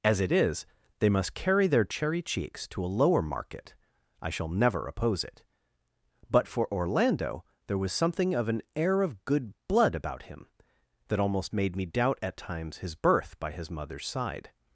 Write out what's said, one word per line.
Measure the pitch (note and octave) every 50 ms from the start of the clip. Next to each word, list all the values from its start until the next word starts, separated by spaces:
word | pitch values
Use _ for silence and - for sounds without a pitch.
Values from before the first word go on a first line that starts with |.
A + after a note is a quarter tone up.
| -
As | A2 A2 F2+
it | F#2+ F2+
is, | E3+ F#3+ D3 F2 D#2 - - _ _ _ _ _ _ _
they | G#2+ G#2
must | G2+ G2 F#2 - -
carry | - - F#3 F#3+ G3+ G3
their | F3+ C#3+ A#2+ G#2
cherry | - - - D3+ D3+ E3 F3
cheeks | E3+ - - - D2 - - - - -
to | - - F2+
a | F2+ F#2+
lower | A2 C3+ F3 F3+ B2
market, | E2+ D2+ C2+ A#1 - _ - - _ - - _ _ _ _ _ _ _ _ _
I | - E2
shall | D#2+ - E2 D#2+
never | E2+ G2 A#2+ B2 G2 D#2 A1
oppose | C2 - - A2+ A#2 G2+ F2 -
it. | - _ - _ _ _ _ _ _ _ _ _ _ _ _ _ _ _ _ - -
But | A#2 A#2+ -
for | - - A#2+ A2+ - G#2
Orlando, | F#2 F2 E2+ G#2+ D#3+ A3+ C4 F#3+ G2+ D#2+ A#1+ A1+ - - _ _ _ _
there | - G2+
was | F#2+ F#2+ F#2+ -
something | - E3 F3 E3 - F#3 F#3 F3+
of | A#2+ A2+ A2
an | A2+ A2+ - _ _
air | - D#3+ F#3 F#3+ G3
of | G3 E3 A2+ - _
good | - C#3 D3 B2+ G#2 - _ _
blood | - F#3+ A3+ A#3 B2+ E2
about | D#2 D2+ D2+ C2 B1+ -
him, | - D2 - - _ _ _ _ _ _ _ _ _ _ _ _
that | _ G#2+ F#2+
almost | G2+ G2+ G2 F#2+ F2 -
made | - G#2 G2 G2 F2
me | F#2+ F#2
doubt | E2+ - A#2+ A#2+ C3 C3+ -
at | - F#2 -
times | - - - F2 E2 D#2+ D#2+ -
his | - - F2 D#2
birth | _ - E3+ F3+ G#2 - - - _
by | D#2 D#2
his | D2 - E2 D#2
mother's | E2+ D2+ D2 C#2+ D2 C#2+ -
side. | - - C3+ B2 G2+ C#2+ - - - _ _ _ _ _